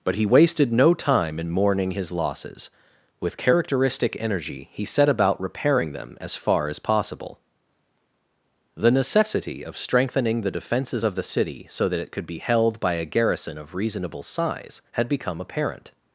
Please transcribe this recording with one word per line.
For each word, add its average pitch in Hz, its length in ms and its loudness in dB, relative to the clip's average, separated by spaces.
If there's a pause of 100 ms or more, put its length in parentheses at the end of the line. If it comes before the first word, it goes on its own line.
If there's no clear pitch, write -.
But 92 120 0
he 107 100 0
wasted 135 460 6
no 131 220 6
time 90 460 0
in 82 120 -2
mourning 95 400 2
his 90 200 -4
losses; 82 600 -4 (500)
with 87 180 -4
characteristic 131 840 2
energy 82 520 -4
he 104 140 -4
set 147 240 4
about 101 300 2
repairing 95 520 0
them 60 280 -10
as - 160 -8
far 82 320 0
as 76 100 -4
possible. - 600 -2 (1400)
The 110 160 4
necessity 113 760 0
of 78 100 -10
strengthening 123 640 0
the 98 100 -2
defenses 120 520 -2
of 101 140 0
the 90 80 -2
city 85 460 -4
so 104 180 0
that 87 120 0
it 82 120 -6
could 90 140 -6
be 82 140 -8
held 113 420 2
by 90 140 0
a 82 100 -2
garrison 85 520 0
of 76 160 -14
reasonable 90 500 -4
size - 580 -6 (100)
had 120 160 0
become 98 320 -4
apparent. 92 520 -6 (220)